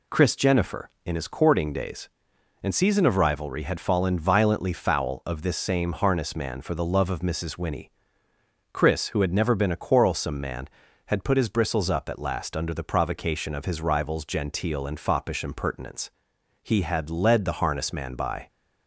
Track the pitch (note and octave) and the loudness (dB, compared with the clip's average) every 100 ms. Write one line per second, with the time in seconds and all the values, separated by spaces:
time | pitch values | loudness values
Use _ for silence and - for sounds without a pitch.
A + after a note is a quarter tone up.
0 | _ - C#3+ - C3+ C3+ - - - _ | _ 4 4 6 4 4 2 -6 -12 _
1 | - E2+ - - D#3 A2+ D2+ C#2 A1+ - | -4 -4 -4 2 4 4 0 -4 -6 -10
2 | - _ _ _ _ _ F#2+ - G3 G#3 | -16 _ _ _ _ _ -4 0 2 4
3 | D#3+ F#2+ D#2 D2 D2 C2+ C#2+ F2 - F2+ | 4 4 2 2 -4 -6 -4 -4 0 2
4 | F#2 F2+ E2 G2 G#2+ G#2+ F#2 E2+ - D2 | 2 2 4 4 4 2 -2 -2 0 0
5 | C2 C2 - E2 F2+ - - F2+ F2 E2+ | -2 -6 -6 -4 -4 -4 -2 -2 -2 0
6 | G2+ F2 D#2 D#2+ C2+ C2 - E2 E2+ F#2+ | 2 2 -2 -6 -6 -6 -6 -4 2 2
7 | F#2 E2+ F2 D#2+ E2+ - F2 C#2+ - _ | 2 0 -2 -2 -6 -4 -4 -4 -10 _
8 | _ _ _ _ _ _ _ - D#3+ F2 | _ _ _ _ _ _ _ 4 4 4
9 | - G#2+ F#2+ F#2 A2 G#2 G2 E2+ - C3 | -2 0 2 2 2 2 2 0 2 4
10 | G#2 E2 - C#2+ C#2 B1 C#2 _ _ _ | 4 2 -4 -4 -4 -8 -10 _ _ _
11 | - G#2 - C3+ A#2 A#2 A2 A2+ F2+ D#2+ | -4 -4 2 2 2 0 0 0 0 -2
12 | - - C#2+ B1+ - D#2+ E2 D#2+ D#2+ F#2+ | -2 -6 -4 -6 -6 -4 -4 -4 0 0
13 | D#2+ E2+ E2+ D#2 - D2 E2 D#2 D#2+ D2+ | 2 -2 -4 -4 -4 -4 -4 -2 0 0
14 | C#2+ D#2+ D#2 D#2+ C#2+ - F2 C#2+ C#2 D#2 | 0 -4 -4 -4 -4 -4 -4 -4 -4 -6
15 | - D2+ - D#2 D2 - D#2+ - A#1+ - | -2 -2 -2 -6 -8 -4 -6 -4 -12 -12
16 | - _ _ _ _ _ - A2 D#2+ E2 | -14 _ _ _ _ _ -2 0 2 -2
17 | D2+ E2 G#2 A#2 F2 D#2+ E2 C#2+ - D#2+ | -2 0 4 4 0 0 0 0 -4 -6
18 | C2 B1 B1+ G1+ - _ _ _ | -6 -6 -4 -6 -12 _ _ _